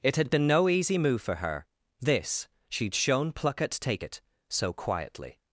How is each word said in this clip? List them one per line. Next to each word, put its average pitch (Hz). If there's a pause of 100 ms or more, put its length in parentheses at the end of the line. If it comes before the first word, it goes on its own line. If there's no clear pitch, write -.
It 135
had 147
been 147
no 160
easy 185
move 139
for 92
her, 80 (340)
this, 123 (220)
she'd 104
shown 143
pluck 147
at 156
take -
it - (280)
so 92
quietly. 76 (120)